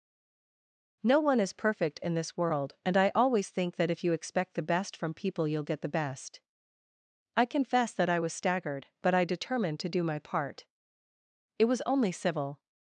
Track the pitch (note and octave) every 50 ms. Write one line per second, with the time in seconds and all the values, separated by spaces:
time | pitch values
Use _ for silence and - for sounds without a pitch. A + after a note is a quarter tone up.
0 | _ _ _ _ _ _ _ _ _ _ _ _ _ _ _ _ _ _ _ _
1 | - A3 C4 D#4 D4+ D4 C4 A#3+ G3 F3+ - - - F#3 - _ F3 D#3 - -
2 | - F3 E3+ E3 D#3+ - - - E3+ E3 D#3+ C#3+ C#3 C#3 - _ _ F#3 F#3 G3
3 | F#3+ G3+ - G#3+ B3 C4+ B3+ - - - _ F#3+ F3+ F3 - - E3+ E3 E3+ -
4 | - F3 E3 D#3+ - - _ F#3 F#3 _ _ - D#3+ D3+ E3+ F3+ G3 - - -
5 | - D#3+ D#3 - - F#3+ - - D#3+ D3+ D3+ D3+ D3 - D#3+ D3 - D3 D3 D#3+
6 | D3+ C#3 C3+ - - - - - _ _ _ _ _ _ _ _ _ _ _ _
7 | _ _ _ _ _ _ _ A3 B3 A#3+ - D4 B3+ _ - B3 A#3+ G#3+ - -
8 | F3+ F3 F3 E3+ E3 E3 - - - F#3 F3+ F#3 - D#3 C#3+ C#3 - _ _ _
9 | - F3+ F#3 F#3 F3+ E3+ F3+ E3+ - - B3+ B3 G#3 E3 D3+ D3 - F3 E3 F3+
10 | E3+ E3 D3+ D3+ _ - - E3 C#3+ C3+ - - - _ _ _ _ _ _ _
11 | _ _ _ _ _ _ _ _ _ _ _ - A3 A3+ B3+ A3+ - - C4+ C#4
12 | A#3+ F#3 E3 - - F#3 D#3 D#3+ C#3 C#3 C#3+ _ _ _ _ _